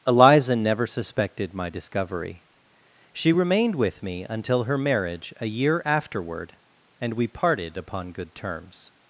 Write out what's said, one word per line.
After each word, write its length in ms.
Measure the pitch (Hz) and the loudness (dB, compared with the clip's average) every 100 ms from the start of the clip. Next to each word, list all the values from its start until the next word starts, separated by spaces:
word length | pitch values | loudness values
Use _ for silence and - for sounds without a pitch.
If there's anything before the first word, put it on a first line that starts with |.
| - | 4
"Eliza 480 | 120 131 151 127 | 8 10 8 4
never 320 | 117 107 110 117 | 0 2 0 -2
suspected 640 | - 110 - 101 - 95 | -2 -4 -2 -4 -4 -6
my 160 | 95 87 | -4 -6
discovery. 760 | 87 - 101 92 90 85 87 _ _ _ _ _ _ _ | -6 -4 -4 -4 -6 -8 -12 _ _ _ _ _ _ _
She 180 | - 165 | 0 2
remained 440 | 170 180 196 233 | 4 4 2 2
with 280 | 165 104 - | 2 0 -2
me 220 | 101 90 92 | -8 -8 -6
until 360 | 113 107 123 | -8 0 0
her 140 | 117 139 | 0 -2
marriage 560 | 139 117 90 85 - - | 0 0 0 -6 -12 -8
a 60 | 113 | -8
year 360 | 110 139 165 | -2 0 0
afterward, 720 | 151 151 - 104 85 82 82 - _ _ _ _ | 0 -2 -2 -8 -6 -8 -10 -16 _ _ _ _
and 140 | 120 | -6
we 120 | 113 120 | -2 -4
parted 500 | - 175 131 82 85 | 0 0 0 -4 -10
upon 360 | 85 98 90 | -8 -10 -8
good 220 | 87 85 | -10 -12
terms." 580 | - 98 80 87 - - _ | -10 -8 -8 -12 -16 -16 _